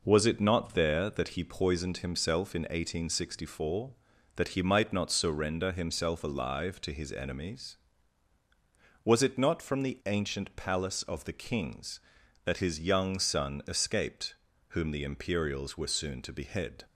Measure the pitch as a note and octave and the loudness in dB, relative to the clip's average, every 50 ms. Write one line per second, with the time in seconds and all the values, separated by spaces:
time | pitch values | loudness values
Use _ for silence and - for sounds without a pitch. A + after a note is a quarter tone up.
0 | - G2+ G#2 G#2+ G2+ A#2 E2+ - G2+ G#2 A2+ A#2 - - - F2+ D#2+ D#2 D2+ D#2+ | 6 8 8 8 8 6 4 4 6 6 6 6 4 2 2 4 4 6 4 2
1 | F#2+ G#2+ - - E2 - - F2+ E2+ - - - F#2+ F#2 F2+ E2+ F2 F#2 E2+ - | 2 0 0 -2 -2 -2 -2 -6 -6 -6 -2 2 4 4 4 4 0 -4 -4 -4
2 | - F2 E2+ - - E2+ E2 F2 G2 - - E2+ D#2 - - E2+ E2+ - - E2+ | -4 -4 -2 0 2 2 2 2 0 -2 -4 -4 -4 -2 -2 -4 -4 -2 -4 -4
3 | E2 D#2+ - - F2+ - - - E2 - - - D#2+ D#2 E2+ G#2 B2 C3+ C3 _ | -2 -2 -2 -2 -2 -4 -6 -10 -10 -10 -4 -4 -2 0 0 -2 -4 -6 -14 _
4 | _ _ _ _ _ _ _ - F2 - - F#2 F2 F#2 G2 G#2+ A2 - - F#2 | _ _ _ _ _ _ _ -4 -2 0 0 0 4 6 6 4 4 4 0 -2
5 | E2 - - - - E2+ D2+ D2+ D2+ D2+ D#2+ E2 F#2 F#2+ F2+ F#2 E2+ E2 - - | 0 0 0 2 2 2 0 0 -2 -2 -2 -2 -2 -2 -2 -2 -4 -4 -2 -2
6 | E2+ E2 E2+ D#2+ - D2+ C#2 C2+ B1 B1+ C2+ C#2+ E2 F#2+ F#2 - - - D2 D#2 | 0 -2 -2 -2 -4 -4 -2 -2 -2 -2 -2 -4 -4 -6 -6 -6 -8 -8 -6 -6
7 | D2+ C2 - - C2+ C2+ C2 C2+ D2+ F#2 B2 C3+ - - - _ _ _ _ _ | -8 -8 -6 -8 -6 -6 -6 -6 -8 -8 -10 -10 -14 -16 -16 _ _ _ _ _
8 | _ _ _ _ _ _ _ _ _ _ _ _ _ _ _ _ - - _ _ | _ _ _ _ _ _ _ _ _ _ _ _ _ _ _ _ -20 -20 _ _
9 | _ G#2+ A#2 A#2 C3+ C3 - - - D3 E3 - - - C#3 C3+ C3+ C3 - - | _ 6 6 6 6 2 4 4 2 2 2 0 -2 -4 -2 0 0 -2 -4 -4
10 | _ - G#2 G#2 G2+ - - G2+ F#2+ - _ - - G2 F#2 F#2 F#2+ F#2+ - - | _ 0 0 0 0 -2 -4 -6 -6 -8 _ -8 -2 0 0 0 0 -2 -4 -6
11 | - - F2 D#2 - - E2 - - - B2 A2+ D#2+ B1+ G#1 G1+ - - - - | -6 -6 -6 -6 -6 -10 -10 -10 -6 -4 -2 -2 -2 -4 -8 -10 -12 -12 -12 -14
12 | _ - - - - _ _ _ _ - E2+ - G2 F2+ D#2+ D2+ D#2+ F2+ G2 F#2+ | _ -20 -20 -20 -20 _ _ _ _ -4 -2 0 0 0 0 -2 0 2 2 2
13 | F#2+ F#2+ F#2+ F#2+ - - - E2 C#2 C#2 C#2+ C#2+ - - - - - - - G#2 | 2 0 0 0 -2 0 0 0 -2 -2 -4 -6 -6 -4 -2 -2 -2 0 0 -2
14 | D#2 - - _ - - - _ _ _ _ _ _ _ - F2 E2 D#2 D2 D2 | -2 -2 -4 _ -10 -10 -10 _ _ _ _ _ _ _ -4 -2 -2 0 -2 -2
15 | C#2+ C#2 C#2+ - - - F2 E2+ D#2+ D2 C#2 C2+ C#2 - - - D2+ C#2+ - - | -4 -4 -6 -6 -4 -2 0 0 0 0 -2 -4 -6 -8 -6 -6 -4 -2 -2 -2
16 | - D2 C2 B1+ - - - - C#2 - - G2 D#2+ A1 A1+ - - _ _ | -2 -4 -6 -6 -10 -10 -8 -8 -10 -4 -4 -4 -4 -4 -8 -14 -20 _ _